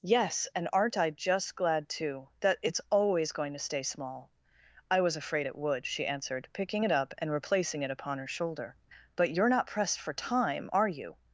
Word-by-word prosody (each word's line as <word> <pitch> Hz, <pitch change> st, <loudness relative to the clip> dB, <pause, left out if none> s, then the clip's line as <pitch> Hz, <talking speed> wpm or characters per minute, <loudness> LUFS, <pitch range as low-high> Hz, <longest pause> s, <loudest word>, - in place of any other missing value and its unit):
"Yes, 230 Hz, +3 st, +3 dB
and 175 Hz, -2 st, -1 dB
aren't 205 Hz, +3 st, +3 dB
I 165 Hz, -3 st, +3 dB
just 185 Hz, +5 st, 0 dB
glad 160 Hz, -4 st, +1 dB
too, 140 Hz, -5 st, -5 dB
that 195 Hz, -1 st, +4 dB
it's 165 Hz, -, +1 dB
always 195 Hz, -6 st, +4 dB
going 145 Hz, -2 st, -4 dB
to 145 Hz, -, -9 dB
stay 140 Hz, -1 st, -3 dB
small. 130 Hz, -1 st, -6 dB, 0.6 s
I 185 Hz, 0 st, +5 dB
was 175 Hz, -3 st, +3 dB
afraid 150 Hz, -1 st, -2 dB
it -, -, -5 dB
would," 145 Hz, -3 st, -2 dB
she -, -, -1 dB
answered, 135 Hz, -2 st, -4 dB
picking 205 Hz, +3 st, -1 dB
it 220 Hz, -, +3 dB
up 135 Hz, -1 st, +2 dB
and 160 Hz, -2 st, -3 dB
replacing 155 Hz, 0 st, 0 dB
it 135 Hz, -, -1 dB
upon 135 Hz, +1 st, -5 dB
her 135 Hz, -, -9 dB
shoulder. 165 Hz, -1 st, -5 dB, 0.4 s
"But 175 Hz, -1 st, +3 dB
you're 195 Hz, +8 st, +4 dB
not 250 Hz, 0 st, +4 dB
pressed 205 Hz, -3 st, 0 dB
for 155 Hz, -, -6 dB
time, 245 Hz, -, 0 dB
are 210 Hz, +3 st, +5 dB
you? 160 Hz, -8 st, -8 dB
160 Hz, 200 wpm, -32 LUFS, 145-190 Hz, 0.6 s, I